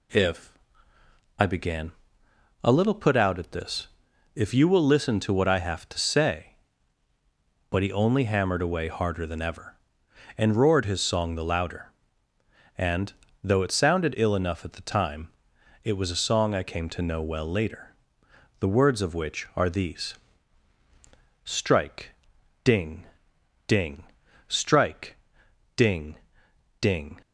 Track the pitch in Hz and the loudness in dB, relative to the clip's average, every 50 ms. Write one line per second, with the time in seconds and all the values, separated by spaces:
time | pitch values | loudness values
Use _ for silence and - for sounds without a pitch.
0 | _ _ - 107 95 85 82 - - - _ _ _ _ _ _ _ _ _ _ | _ _ 4 4 4 4 0 -4 -14 -20 _ _ _ _ _ _ _ _ _ _
1 | _ _ _ _ _ _ _ - 104 90 92 85 - 90 82 78 78 80 - _ | _ _ _ _ _ _ _ 0 2 2 2 -4 -4 -4 -4 -4 -6 -8 -12 _
2 | _ _ _ _ _ _ _ _ _ _ _ _ - 117 123 160 190 220 196 - | _ _ _ _ _ _ _ _ _ _ _ _ 2 4 4 4 4 2 -2 2
3 | - 156 131 123 104 95 92 90 85 - - 85 87 - - - - - _ _ | 0 2 4 4 2 2 2 -2 -8 -8 -10 -10 -8 -8 -10 -12 -12 -14 _ _
4 | _ _ _ _ _ _ _ - 110 98 - 127 147 175 190 185 156 135 147 147 | _ _ _ _ _ _ _ -4 -4 0 4 4 4 6 4 4 6 4 4 4
5 | - - 113 98 - - 98 95 95 95 95 92 85 85 82 - - _ - - | 4 0 -2 0 0 0 0 2 4 2 2 2 0 -4 -6 -8 -10 _ -8 -4
6 | - - - 147 156 131 85 76 - - _ _ _ _ _ _ _ _ _ _ | -4 0 2 2 2 2 -2 -4 -12 -20 _ _ _ _ _ _ _ _ _ _
7 | _ _ _ _ _ _ _ _ _ _ _ _ _ _ - 95 98 95 95 101 | _ _ _ _ _ _ _ _ _ _ _ _ _ _ 0 0 0 0 0 2
8 | 107 113 127 139 131 104 107 104 98 92 90 85 90 87 85 82 80 78 - - | 2 2 2 2 0 0 0 0 0 0 0 -2 -2 -2 -2 -2 -4 -6 -4 -2
9 | 90 87 82 85 82 78 80 80 80 82 82 - - - _ _ _ _ _ _ | -4 -2 -2 -4 -6 -8 -6 -6 -6 -6 -6 -8 -16 -20 _ _ _ _ _ _
10 | _ _ _ - - - - - 110 107 107 110 131 156 165 143 113 101 98 87 | _ _ _ -20 -20 -16 -4 0 2 2 4 4 4 4 4 2 2 0 -4 -2
11 | - - 101 90 85 85 82 80 80 82 85 87 90 82 - - - - _ _ | -2 -2 0 -2 -2 -2 -4 -4 -2 -2 0 -2 -2 -4 -8 -14 -18 -20 _ _
12 | _ _ _ _ _ _ _ _ _ _ _ _ _ _ _ - 92 87 87 90 | _ _ _ _ _ _ _ _ _ _ _ _ _ _ _ -4 -2 0 0 -2
13 | 101 - - _ _ _ _ _ - 95 101 95 92 90 - - 143 147 175 185 | -4 -6 -10 _ _ _ _ _ 0 2 2 2 2 0 0 2 4 4 4 2
14 | 170 147 - - 110 107 104 98 92 87 85 - - 87 - - - - - 107 | 0 -2 0 0 0 2 2 0 -2 -2 -4 -6 -10 -16 -16 -14 -14 -4 -2 -2
15 | 92 78 73 76 82 - _ _ _ _ _ _ _ _ - _ _ 113 104 95 | -2 -2 -6 -12 -14 -16 _ _ _ _ _ _ _ _ -20 _ _ -4 -2 -2
16 | 98 87 87 - - - 113 110 110 107 101 92 92 - - 85 82 82 - - | -2 -4 -4 -4 -2 0 2 2 2 0 -2 -4 -4 -4 -6 -6 -6 -6 -4 -4
17 | 87 85 82 80 78 80 80 78 78 80 87 104 110 101 - - - - _ _ | -4 -4 -2 -4 -4 -4 -4 -6 -4 -2 -2 -2 -2 -2 -6 -10 -20 -20 _ _
18 | _ _ _ _ _ _ - - - _ _ _ - 95 98 123 139 143 127 104 | _ _ _ _ _ _ -20 -20 -20 _ _ _ -2 0 2 4 4 4 2 0
19 | 101 85 80 85 78 76 - - - - _ - 90 90 85 101 92 80 73 - | -4 -4 -2 -4 -6 -4 -6 -10 -12 -6 _ 0 0 0 0 -2 -4 -4 -6 -10
20 | - - - - _ _ _ _ _ _ _ _ _ _ _ _ _ _ _ _ | -12 -12 -12 -16 _ _ _ _ _ _ _ _ _ _ _ _ _ _ _ _
21 | - _ - _ _ _ _ _ _ - - - - - 143 95 76 71 - - | -20 _ -20 _ _ _ _ _ _ -8 -8 -6 2 4 2 2 2 -2 -12 -18
22 | - - _ _ _ _ _ _ _ _ _ _ _ - 117 101 82 78 80 85 | -20 -20 _ _ _ _ _ _ _ _ _ _ _ 2 2 2 0 -6 -10 -14
23 | - - _ _ _ _ _ _ _ _ _ _ _ - 113 101 87 76 71 76 | -16 -20 _ _ _ _ _ _ _ _ _ _ _ 0 2 2 2 -2 -8 -14
24 | - - _ _ _ _ _ - _ _ - - - - 156 143 120 80 - - | -18 -20 _ _ _ _ _ -20 _ _ -6 -6 0 2 4 4 4 2 -4 -12
25 | - - - _ _ _ _ _ _ _ _ _ _ _ _ - 123 107 95 82 | -18 -20 -20 _ _ _ _ _ _ _ _ _ _ _ _ 2 2 4 2 -2
26 | 73 78 78 - _ _ _ _ _ _ _ _ _ _ _ _ - 104 92 80 | -6 -12 -14 -18 _ _ _ _ _ _ _ _ _ _ _ _ 0 0 0 0
27 | 73 76 87 - _ _ | -6 -12 -16 -20 _ _